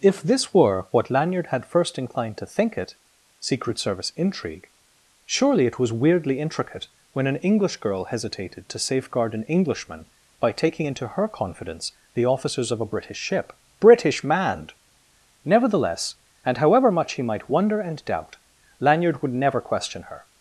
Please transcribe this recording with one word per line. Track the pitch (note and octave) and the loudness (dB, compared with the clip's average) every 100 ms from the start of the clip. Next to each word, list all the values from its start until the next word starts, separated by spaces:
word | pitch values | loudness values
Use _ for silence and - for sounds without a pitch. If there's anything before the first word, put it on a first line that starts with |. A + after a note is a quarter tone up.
If | G3 F#3+ | 4 2
this | D#3+ C4 - | 0 0 2
were | F#3+ A#2+ F#2+ - | 4 4 2 0
what | B2 - | 0 2
Lanyard | B2+ E3 F#3 - | 0 0 -2 -4
had | B2+ | -6
first | - F3 E3+ - | 0 0 0 -4
inclined | B2+ - A2+ G#2 | -6 -6 -6 -8
to | G2 | -6
think | - A3 | -2 -2
it, | - F#2 - _ _ _ _ | -2 -10 -12 _ _ _ _
Secret | - B2+ - A2 | -4 -4 -2 -4
Service | - F#2+ - | -4 -4 -6
intrigue, | - F#3 - F2 E2 - _ _ _ _ _ | -2 -2 -2 -10 -12 -18 _ _ _ _ _
surely | - - C#4 A#3+ B2 | -8 0 2 4 2
it | - | 2
was | B2 | -2
weirdly | A2+ D3 F3 D3 C3+ | 2 4 4 2 -2
intricate | D#3 - B2+ - - _ _ | -2 -4 -8 -8 -16 _ _
when | C#3 C3+ | -2 -2
an | C#3 | 0
English | F#3 G#3+ F#3+ - | 2 2 2 -2
girl | G#2+ F#2+ | -4 -2
hesitated | F2+ A#2 G#2+ - F#2 - G2+ | -4 -4 -6 -8 -10 -12 -14
to | A2+ | -8
safeguard | - C3 - B2+ A#2 | -2 -2 -2 -2 -2
an | A2 | -4
Englishman | A2 E3+ E3 - - D#2+ - _ _ _ | 0 0 0 -2 -8 -16 -18 _ _ _
by | A#2 | -2
taking | - D#3+ - | 2 -2 0
into | D3+ C3 B2+ | -6 -4 -6
her | - G#3+ | -4 -4
confidence | - F#2+ F2+ E2+ E2 - _ _ | -4 -6 -6 -12 -10 -12 _ _
the | - B2 | 0 0
officers | C3 C3+ - A2+ | 0 -2 -4 -4
of | A2+ | -4
a | A2 | -4
British | G#2 - - | -6 -8 -12
ship, | - F#3+ - - _ _ | -4 -4 -4 -16 _ _
British | G#3+ A#3 D#3 - | 8 8 6 -2
manned! | C#3 E3+ E3 D#2+ D#2 _ _ _ _ _ _ _ | 0 0 0 -4 -10 _ _ _ _ _ _ _
Nevertheless, | C#3+ A3 B3 G3 G2 E2+ - - _ _ | 2 2 4 0 0 -4 -8 -10 _ _
and | B2+ B2 | -4 2
however | D3+ A#3 B3+ | 6 6 4
much | F3 D3 | 2 -2
he | - | -4
might | A#2+ G#2 - | -4 -4 0
wonder | D3 G#3 G#3+ | 0 2 0
and | F3+ D3+ | -4 -8
doubt, | - F2 - - _ _ _ _ | -4 -6 -6 -20 _ _ _ _
Lanyard | C3 D#3 F3 C#3 | 4 4 2 0
would | C#3 | -4
never | B2 C#3 B2+ | 0 0 0
question | - G2+ - F#2 | -2 -4 -4 -12
her. | - - - _ | -14 -18 -20 _